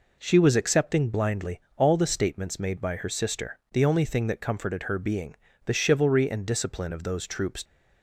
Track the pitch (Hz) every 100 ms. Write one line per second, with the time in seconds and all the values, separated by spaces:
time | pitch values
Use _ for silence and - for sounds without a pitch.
0 | _ _ - 180 165 120 - 160 - 160
1 | 127 110 107 104 90 87 _ - 139 165
2 | 170 - 101 - 95 - 95 92 92 87
3 | 90 - 110 - - - _ 127 143 165
4 | 151 127 113 - - 107 101 90 - 98
5 | 104 104 78 - _ _ - 123 - 143
6 | 147 131 131 110 98 117 - - 87 82
7 | 87 90 - - 95 - - _ _ _